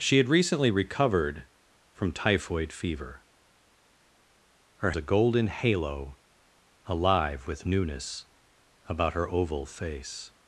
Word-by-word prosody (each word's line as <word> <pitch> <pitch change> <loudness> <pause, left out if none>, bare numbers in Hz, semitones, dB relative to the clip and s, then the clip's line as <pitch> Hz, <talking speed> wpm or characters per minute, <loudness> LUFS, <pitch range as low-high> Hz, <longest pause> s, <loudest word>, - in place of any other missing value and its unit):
She 135 - +5
had 135 -1 +6
recently 165 -6 +5
recovered 95 - +1 0.5
from - - -2
typhoid 80 -2 0
fever. 80 -5 -7 1.6
Her - - 0
a 85 - -2
golden 110 +7 +3
halo, 75 - -2 0.7
alive 85 -6 +1
with - - -8
newness, 90 -7 -3 0.6
about 80 -1 0
her 85 0 -1
oval 90 -6 -2
face. 75 -1 -9
90 Hz, 105 wpm, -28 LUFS, 75-110 Hz, 1.6 s, had